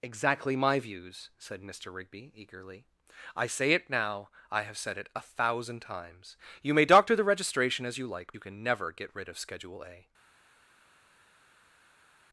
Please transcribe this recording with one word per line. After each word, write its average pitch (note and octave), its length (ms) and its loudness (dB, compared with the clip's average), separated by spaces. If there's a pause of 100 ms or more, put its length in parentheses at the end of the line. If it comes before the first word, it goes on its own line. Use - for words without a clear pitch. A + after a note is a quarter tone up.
'Exactly C3+ 520 0
my C3+ 240 4
views,' F#2 580 -12
said F#2+ 240 -12
Mister G2 300 -14
Rigby, F#2+ 420 -12
eagerly; F#2+ 540 -18 (480)
'I A#2+ 120 0
say C#3 260 2
it - 160 0
now, G#2 400 -2 (200)
I G#2+ 140 0
have G#2 140 -10
said G2 200 -6
it G2+ 180 -10
a A#2 60 -6
thousand A#2 580 -2
times, F2 580 -14 (260)
you C#3+ 100 2
may D3+ 120 8
doctor G3 300 10
the G#3+ 80 2
registration C#3+ 600 2
as B2 140 -6
you B2+ 80 -6
like, F2+ 260 -10
you G#2+ 80 -14
can G2+ 240 -14
never G2+ 280 0
get - 220 -12
rid F#2+ 140 -10
of F2 100 -14
Schedule F2+ 460 -12
A. F2+ 240 -20 (2250)